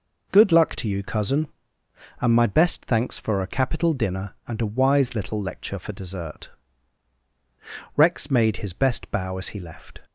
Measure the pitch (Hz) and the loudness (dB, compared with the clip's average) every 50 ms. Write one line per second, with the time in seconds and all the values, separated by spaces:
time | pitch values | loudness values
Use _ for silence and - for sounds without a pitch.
0 | _ _ _ _ _ _ - 196 226 196 165 165 160 - - - - 107 98 98 | _ _ _ _ _ _ 6 6 6 8 6 4 4 2 -2 -6 -2 -2 -2 -2
1 | 98 - - 110 104 98 131 151 156 - _ _ _ _ _ _ _ _ _ _ | -4 -2 -4 -2 -2 0 0 -2 -2 -4 _ _ _ _ _ _ _ _ _ _
2 | - - _ - 120 120 117 117 117 110 - 151 175 175 - - - - 120 110 | -20 -20 _ -2 0 2 4 4 4 4 4 4 2 2 0 -6 -2 -2 0 0
3 | 120 - - - - - 104 98 95 - - - - - - 143 - 170 156 127 | 0 -2 -6 -6 -4 -2 -2 -2 -2 -4 -2 -2 0 0 2 2 2 0 0 0
4 | 117 92 92 95 95 98 - _ _ - 117 104 117 104 107 123 131 135 143 143 | -2 -2 -2 -4 -6 -8 -10 _ _ -8 -4 -4 -4 -4 0 0 2 2 4 2
5 | 135 127 - 113 98 - 113 104 98 92 - - - - 101 92 - - 98 - | 2 0 -2 -4 -4 -2 -4 -4 -4 -4 -6 -6 -8 -8 -8 -6 -6 -8 -8 -8
6 | 95 87 95 92 85 78 - - - - - _ _ _ _ _ _ _ _ _ | -8 -6 -6 -6 -6 -8 -10 -12 -16 -18 -18 _ _ _ _ _ _ _ _ _
7 | _ _ _ _ _ _ _ _ _ _ _ _ _ - - - - - - - | _ _ _ _ _ _ _ _ _ _ _ _ _ -16 -16 -16 -16 -6 2 2
8 | 151 175 - - - - 135 123 113 110 - - - 98 90 _ 139 131 - - | 2 2 2 -4 -4 0 2 2 2 2 2 0 -4 -4 -2 _ 0 0 0 -2
9 | - _ - 98 92 92 95 92 92 - - 101 90 82 78 - - - - - | -4 _ -4 -4 -4 -4 -4 -4 -4 -4 -6 -6 -10 -10 -12 -14 -16 -18 -18 -18
10 | - _ | -20 _